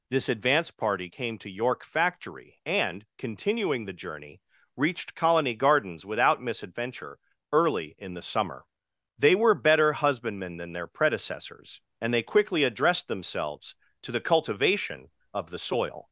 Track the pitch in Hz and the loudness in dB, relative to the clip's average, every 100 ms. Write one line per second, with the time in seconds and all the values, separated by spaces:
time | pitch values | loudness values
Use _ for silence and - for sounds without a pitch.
0 | _ 131 123 117 123 147 170 _ 110 98 | _ -2 0 0 2 2 0 _ -2 0
1 | 90 - 120 110 104 95 120 123 - 156 | -4 -6 -8 -6 -10 0 0 0 -4 0
2 | 175 - - 69 - _ - 196 110 90 | 0 -2 -14 -14 -20 _ -4 -2 -2 -6
3 | - - 120 107 196 233 196 131 101 87 | -14 -10 -8 -4 -2 0 -2 -2 -4 -8
4 | 90 76 73 90 _ _ _ - 151 180 | -10 -10 -14 -20 _ _ _ -2 -2 -2
5 | - - 165 165 139 113 135 147 98 80 | -10 0 2 4 2 2 4 4 0 -10
6 | 95 107 135 156 123 107 95 101 123 - | -6 2 2 2 -4 -6 -8 -6 -6 -8
7 | 71 69 _ _ _ 151 165 104 78 - | -14 -16 _ _ _ 2 2 0 -4 -10
8 | 95 87 - 113 95 65 _ _ _ _ | -8 -8 -2 -2 -2 -6 _ _ _ _
9 | _ _ 143 190 226 165 151 156 151 143 | _ _ 4 6 4 4 4 6 4 4
10 | 147 127 117 98 92 85 85 85 87 - | 2 2 -4 -4 -6 -6 -8 -8 -8 0
11 | 156 110 - - - - - - _ _ | 0 0 -4 -8 -10 -16 -18 -20 _ _
12 | 117 120 - 208 202 170 135 113 156 175 | 0 0 4 4 4 2 2 2 2 2
13 | - 104 85 95 78 71 - - _ _ | -2 -6 -4 -4 -4 -6 -14 -18 _ _
14 | - 117 - 165 - 101 147 202 - 69 | -6 -6 2 2 2 0 2 0 -4 -10
15 | 67 _ _ 101 85 87 - 127 87 - | -14 _ _ -8 -6 -6 -2 0 -2 -6
16 | - | -18